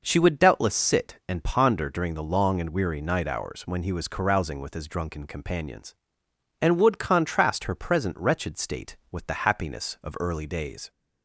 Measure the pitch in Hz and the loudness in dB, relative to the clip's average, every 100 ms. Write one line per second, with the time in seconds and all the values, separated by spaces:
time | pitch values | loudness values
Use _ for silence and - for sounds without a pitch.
0 | - 170 170 147 185 - 113 - - - | 2 6 4 8 6 6 2 0 2 2
1 | - - - 90 - - 131 95 71 78 | 0 -16 -6 -2 0 4 4 4 -2 -2
2 | 87 80 78 92 98 92 82 87 92 73 | -4 -4 -2 2 2 2 -2 -2 -2 -2
3 | 78 90 73 60 50 - - 90 90 87 | -2 -2 -2 -4 -8 -10 -6 -4 -2 -4
4 | - - 95 98 80 71 71 82 73 90 | -4 -2 2 2 0 -6 -8 -10 -8 -6
5 | 80 76 71 76 - 87 76 53 - _ | -6 -8 -10 -10 -6 -6 -6 -12 -16 _
6 | _ _ _ _ _ _ 160 175 220 196 | _ _ _ _ _ _ 2 6 4 4
7 | - 180 160 - 165 - - 190 - 175 | 0 2 2 2 2 0 -6 -6 0 0
8 | 104 - 98 165 - 80 - 67 - - | 0 -2 -2 0 -4 -8 -6 -6 -8 -18
9 | _ 87 - 78 104 104 78 57 - - | _ -10 -6 0 0 0 -4 -8 -10 -10
10 | 85 - 87 80 78 82 73 - - _ | -10 -4 -2 -2 -4 -4 -6 -10 -18 _
11 | _ _ | _ _